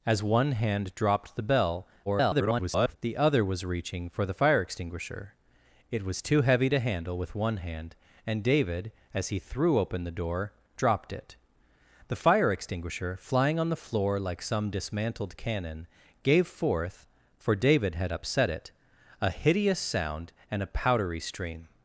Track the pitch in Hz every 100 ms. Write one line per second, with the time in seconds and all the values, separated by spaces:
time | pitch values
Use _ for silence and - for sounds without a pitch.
0 | - 107 104 113 143 117 113 101 98 -
1 | 104 101 - - 107 135 90 87 - _
2 | 101 101 120 147 107 - 90 92 - -
3 | 117 110 151 139 98 92 90 87 - 92
4 | 87 - 95 92 143 135 90 - 87 85
5 | - - 101 _ _ _ _ _ _ 113
6 | 95 92 - 151 127 123 131 139 120 90
7 | 85 90 90 104 110 107 85 80 82 -
8 | _ - - 110 110 147 95 85 110 _
9 | _ 98 - 95 - 123 170 127 92 90
10 | 87 87 85 87 104 _ _ - 123 104
11 | - 95 - - _ _ _ _ _ _
12 | - 123 165 208 143 95 - 90 85 -
13 | 90 92 - 127 139 160 165 165 - 110
14 | 98 101 92 87 - 110 104 95 - 104
15 | 113 - 95 - 117 107 82 80 85 _
16 | - _ 131 165 180 - 156 85 87 -
17 | - _ _ _ - 101 127 151 101 82
18 | 92 85 - - 110 78 - _ _ _
19 | - - 98 - 147 180 202 185 - 95
20 | 80 78 85 _ _ 104 98 - 127 123
21 | 92 82 - - 87 82 82 _